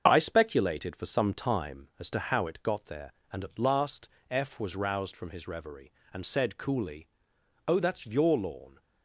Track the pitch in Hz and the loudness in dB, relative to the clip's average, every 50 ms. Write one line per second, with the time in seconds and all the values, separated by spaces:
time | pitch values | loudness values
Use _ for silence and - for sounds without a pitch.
0 | _ - 123 151 165 - _ 226 220 226 - 127 98 90 80 76 - 90 - - | _ 8 8 8 4 6 _ 4 4 6 2 2 2 2 -2 -2 -6 -6 -6 -4
1 | 87 - - 123 107 101 95 - - 127 113 90 76 73 69 69 71 _ _ _ | -6 0 2 2 2 2 0 0 0 0 0 0 -2 -6 -10 -12 -16 _ _ _
2 | 101 - - 107 - - 131 117 92 82 - - _ 117 107 - _ - 82 73 | -8 -4 -4 -4 -2 0 0 0 0 -2 -6 -4 _ -2 -2 -2 _ -12 -12 -10
3 | 71 69 _ _ _ _ - 92 95 - - - 117 131 139 139 143 135 - - | -10 -14 _ _ _ _ -8 -8 -8 -8 -4 -2 0 2 2 2 0 -2 -6 -12
4 | - - _ _ _ _ 127 131 143 139 - - 110 92 85 95 101 98 98 98 | -14 -16 _ _ _ _ -2 -2 -2 -4 -6 -6 -6 -4 -2 -2 -2 0 0 -2
5 | 98 90 - - 92 85 80 87 82 92 87 82 78 78 71 69 69 - _ _ | -4 -6 -8 -10 -12 -10 -10 -10 -10 -8 -8 -8 -8 -10 -14 -14 -18 -20 _ _
6 | _ _ - 92 90 - - 143 131 107 - - - 139 139 127 104 82 73 78 | _ _ -10 -6 -4 -2 0 0 0 0 -2 -6 -4 -2 0 0 -2 -4 -6 -12
7 | - _ _ _ _ _ _ _ _ _ _ _ _ - 170 196 170 180 180 - | -16 _ _ _ _ _ _ _ _ _ _ _ _ 2 2 2 2 0 -2 -4
8 | - 110 107 135 156 165 156 120 95 85 71 65 65 65 67 - _ _ _ _ | -10 -2 2 4 4 4 4 2 0 -4 -6 -10 -16 -20 -20 -20 _ _ _ _